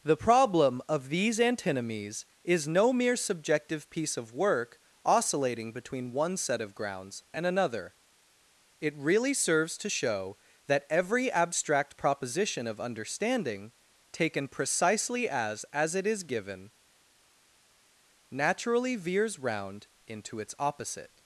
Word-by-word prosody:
The 155 Hz, +1 st, +4 dB
problem 170 Hz, -, +5 dB
of 150 Hz, -4 st, -2 dB
these 215 Hz, +9 st, +1 dB
Antinomies 120 Hz, -, 0 dB, 0.2 s
is 175 Hz, -4 st, +2 dB
no 200 Hz, +10 st, +5 dB
mere 245 Hz, 0 st, +3 dB
subjective 155 Hz, -8 st, -1 dB
piece 155 Hz, -3 st, -3 dB
of 115 Hz, -1 st, -9 dB
work 195 Hz, +10 st, 0 dB, 0.3 s
oscillating 125 Hz, -, +2 dB
between 125 Hz, -1 st, -9 dB
one 160 Hz, +7 st, -1 dB
set 120 Hz, -9 st, -1 dB
of 105 Hz, -3 st, -7 dB
grounds 95 Hz, -2 st, -9 dB
and 160 Hz, +2 st, -4 dB
another: 180 Hz, -1 st, -1 dB, 0.8 s
it 150 Hz, -1 st, -2 dB
really 220 Hz, -, +2 dB
serves 160 Hz, -8 st, +3 dB
to 210 Hz, -, -5 dB
show 100 Hz, -, -2 dB, 0.3 s
that 140 Hz, 0 st, +2 dB
every 230 Hz, +10 st, +2 dB
abstract 170 Hz, -4 st, +1 dB
proposition 140 Hz, -, -1 dB
of 110 Hz, -2 st, -6 dB
understanding, 120 Hz, -, -3 dB, 0.4 s
taken 155 Hz, -4 st, -1 dB
precisely 215 Hz, -, +2 dB
as 105 Hz, 0 st, -3 dB
as 155 Hz, +4 st, +1 dB
it 190 Hz, +2 st, -1 dB
is 215 Hz, -4 st, 0 dB
given, 100 Hz, -, -7 dB, 1.6 s
naturally 235 Hz, -, +1 dB
veers 200 Hz, 0 st, -1 dB
round 105 Hz, -5 st, -6 dB, 0.2 s
into 110 Hz, 0 st, -10 dB
its 105 Hz, -, -9 dB
opposite. 145 Hz, -6 st, -4 dB
155 Hz, 125 wpm, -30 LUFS, 120-195 Hz, 1.6 s, problem